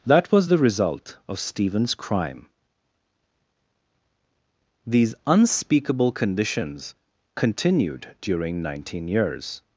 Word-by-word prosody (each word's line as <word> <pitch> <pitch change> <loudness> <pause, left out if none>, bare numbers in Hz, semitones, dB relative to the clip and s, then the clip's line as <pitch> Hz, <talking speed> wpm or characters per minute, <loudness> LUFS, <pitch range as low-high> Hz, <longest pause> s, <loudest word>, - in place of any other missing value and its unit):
That 155 +7 +5
was 200 -4 +5
the 175 0 +4
result 110 -7 0
of - - -8
Stephen's 105 +4 -1
crime. 65 -2 -5 2.4
These 115 -1 +3
unspeakable 145 - +3
conditions 95 - -3 0.4
continued 110 - 0
during 85 -1 -3
nineteen 80 +2 -8
years. 110 +4 -3
110 Hz, 85 wpm, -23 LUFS, 85-140 Hz, 2.4 s, That